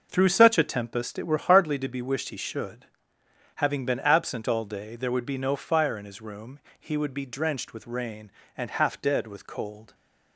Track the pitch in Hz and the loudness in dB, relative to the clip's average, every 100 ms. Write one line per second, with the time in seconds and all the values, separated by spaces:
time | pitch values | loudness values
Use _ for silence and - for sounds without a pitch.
0 | _ - 190 - 226 - 151 131 117 120 | _ 2 4 8 8 8 0 -2 -2 -4
1 | 120 - 175 156 - 185 160 143 127 123 | -4 -6 -2 -2 6 6 6 -4 -2 -4
2 | 123 135 - 101 - 147 101 110 - _ | -2 -4 -4 -8 -6 -6 -6 -10 -20 _
3 | _ _ _ _ _ - 147 139 123 127 | _ _ _ _ _ -4 -2 0 -2 0
4 | 147 160 160 120 117 113 104 101 107 117 | 4 4 2 -4 -2 -2 -2 -8 -8 -4
5 | 123 123 120 135 135 139 - 160 151 107 | -2 0 -2 -2 -2 -2 0 0 2 -2
6 | 101 98 110 104 113 139 - _ - 151 | -8 -12 -12 -10 -12 -16 -20 _ -4 -2
7 | 147 131 135 131 160 135 - 113 123 120 | -2 -4 -8 -4 -2 -2 -8 -12 -6 -4
8 | 120 107 107 - - - 120 - 143 - | -4 -8 -14 -20 -16 -8 -6 0 0 0
9 | 139 139 110 101 - - 107 104 110 _ | 0 0 -2 -12 -10 -8 -8 -10 -20 _
10 | _ _ _ | _ _ _